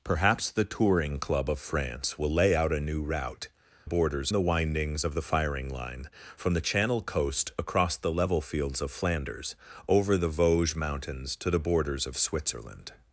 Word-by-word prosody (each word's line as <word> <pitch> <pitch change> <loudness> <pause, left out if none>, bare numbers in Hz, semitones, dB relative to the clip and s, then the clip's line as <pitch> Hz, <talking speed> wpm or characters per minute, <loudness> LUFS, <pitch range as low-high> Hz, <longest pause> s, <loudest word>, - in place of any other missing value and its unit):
Perhaps - - +3
the 110 - +1
Touring 85 - +2
Club - - -1
of - - -1
France 70 -3 -3
will 75 0 -1
lay 85 +5 +5
out 80 -1 +2
a - - +1
new 75 +1 -3
route, 75 -3 -5 0.4
borders 75 -5 0
the 100 -2 +2
windings 80 -3 0
of - - -3
the - - -2
firing 70 -4 -1
line 65 +2 -9 0.3
from 90 - 0
the 85 - +1
Channel 110 +6 +2
coast 70 -6 -1
across 90 -2 +1
the - - -2
level 90 0 +1
fields 70 -4 -3
of - - -4
Flanders, 85 -7 -3 0.3
over 100 0 +5
the 85 -2 0
Vosges 85 0 +3
Mountains 70 -4 -5
to 90 - -3
the 90 -1 +3
borders 75 -4 0
of 65 -1 -9
Switzerland. - - -2
80 Hz, 175 wpm, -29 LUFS, 70-85 Hz, 0.4 s, lay